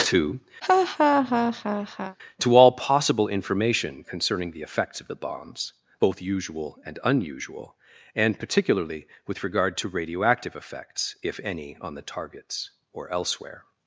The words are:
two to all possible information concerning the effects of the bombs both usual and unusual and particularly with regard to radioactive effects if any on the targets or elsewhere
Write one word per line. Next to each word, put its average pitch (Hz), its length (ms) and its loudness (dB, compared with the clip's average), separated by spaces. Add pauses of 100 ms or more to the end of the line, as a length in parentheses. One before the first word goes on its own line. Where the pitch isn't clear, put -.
two 92 400 0 (2000)
to 120 180 6
all 127 160 12
possible 123 560 2
information 98 760 -2
concerning 90 480 -4
the 80 120 -12
effects - 360 -4
of - 80 -16
the - 80 -10
bombs - 580 -10 (260)
both 95 240 2
usual 87 640 -4
and 78 200 -12
unusual 87 720 -2 (400)
and 110 240 2
particularly 90 680 0 (200)
with - 180 -6
regard 92 340 0
to 107 100 -6
radioactive 90 680 -2
effects - 680 -10
if - 200 -6
any 76 380 -8
on 82 140 -10
the 71 80 -12
targets - 680 -12 (220)
or 73 200 -10
elsewhere - 520 -6 (220)